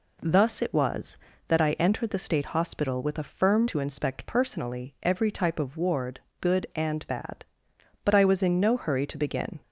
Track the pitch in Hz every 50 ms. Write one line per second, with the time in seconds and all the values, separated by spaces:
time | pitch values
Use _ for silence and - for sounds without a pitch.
0 | _ _ _ - - 165 151 190 214 233 - - - - - 151 139 120 - -
1 | - - - - - - - _ _ _ 165 160 160 151 - - 160 185 208 -
2 | 240 208 - 185 - - 165 147 143 - - 160 170 - - - 147 135 127 127
3 | 127 151 147 - 147 - _ _ 180 190 208 226 233 233 - 147 139 143 139 -
4 | - 135 131 - - - - 233 254 - - 170 123 123 123 123 123 139 _ _
5 | - 180 185 - 226 214 - - 185 170 - - 147 131 139 160 170 185 165 135
6 | 123 127 127 - _ _ _ _ - 175 180 185 - - _ 156 160 156 151 156
7 | - - 131 - - - - _ - _ _ _ _ _ _ _ _ _ _ _
8 | _ 208 202 202 196 190 190 185 190 180 180 180 196 214 247 247 - - 143 127
9 | 143 - - 139 147 139 - 127 - - - 147 _ _